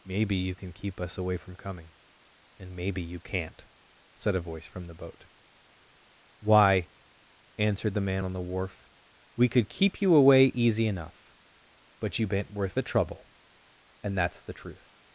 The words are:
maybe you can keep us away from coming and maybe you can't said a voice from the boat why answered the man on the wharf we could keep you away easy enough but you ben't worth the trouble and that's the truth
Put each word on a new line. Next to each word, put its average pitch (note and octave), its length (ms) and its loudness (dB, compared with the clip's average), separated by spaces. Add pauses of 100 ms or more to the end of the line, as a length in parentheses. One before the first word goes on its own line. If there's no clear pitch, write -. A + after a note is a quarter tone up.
maybe G2 320 -2
you F#2 200 -2
can F2+ 180 -12
keep - 260 -8
us F2+ 180 -6
away F#2 200 -4
from F2+ 180 -12
coming F2 360 -12 (640)
and F#2 180 -14
maybe F#2 260 -4
you E2+ 180 -8
can't - 460 -8 (480)
said G2+ 220 -2
a F2+ 60 0
voice D#2+ 240 -10
from F2+ 220 -12
the E2+ 60 -12
boat E2 320 -14 (1160)
why G2+ 480 4 (680)
answered G#2 380 0
the G2+ 60 0
man F#2+ 240 -2
on F#2 100 -4
the F2+ 80 -6
wharf F#2 480 -6 (460)
we B2 140 4
could A#2 200 2
keep - 320 0
you F#3+ 120 4
away C3+ 340 8
easy A2+ 400 0
enough F2 480 -8 (640)
but G#2 200 -4
you G#2+ 80 0
ben't G2+ 240 -4
worth G2+ 240 -4
the C3 80 -2
trouble - 460 -2 (760)
and G2 140 -4
that's F2 260 -2
the - 100 -12
truth - 460 -16 (160)